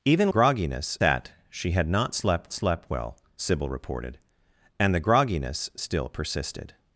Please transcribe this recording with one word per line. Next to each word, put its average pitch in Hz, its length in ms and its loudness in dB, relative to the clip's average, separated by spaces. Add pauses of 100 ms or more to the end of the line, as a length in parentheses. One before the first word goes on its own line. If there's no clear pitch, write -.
Even 180 280 4
grogginess 104 720 0
that, 69 320 2 (180)
she - 220 -4
had 85 160 2
not 101 260 0
slept - 380 0
slept - 380 -2
well, 58 260 -4 (220)
Sybil 71 320 -2
reported, 62 480 -8 (600)
and 98 160 2
the 85 60 4
grogginess 101 760 0
still - 340 -4
persisted. - 640 -8 (220)